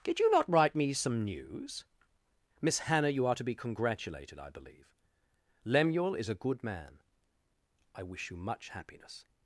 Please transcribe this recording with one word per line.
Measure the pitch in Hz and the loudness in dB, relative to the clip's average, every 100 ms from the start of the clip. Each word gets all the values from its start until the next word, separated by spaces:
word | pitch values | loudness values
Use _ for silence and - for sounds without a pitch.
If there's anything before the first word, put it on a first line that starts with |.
"Did | - 349 | -4 2
you | 453 | 4
not | 381 - | 4 6
write | 165 151 | 6 6
me | 156 143 | 4 0
some | 139 135 117 | 0 0 0
news? | 104 80 - - 277 - - _ _ _ _ _ _ _ | 0 -4 -8 -12 -10 -12 -16 _ _ _ _ _ _ _
Miss | 156 - | 0 0
Hannah, | - 156 147 | 2 2 4
you | 139 | 2
are | 127 | 2
to | 123 | 2
be | 123 | -2
congratulated | 117 120 107 117 107 - 73 71 71 | -4 -4 0 0 0 -6 -10 -12 -14
I | 71 | -14
believe. | 69 67 67 69 _ _ _ _ _ _ _ | -14 -18 -20 -20 _ _ _ _ _ _ _
Lemuel | 110 135 160 165 180 | 2 4 4 2 0
is | 190 113 | -2 -4
a | |
good | 104 131 127 | -2 -2 -2
man. | 113 92 71 71 _ _ _ _ _ _ _ _ _ | -4 -6 -10 -18 _ _ _ _ _ _ _ _ _
I | - | -12
wish | 92 90 - | -10 -8 -8
you | 87 | -6
much | 95 - - | -6 -6 -8
happiness." | 95 - - - - - _ | -12 -12 -18 -18 -20 -20 _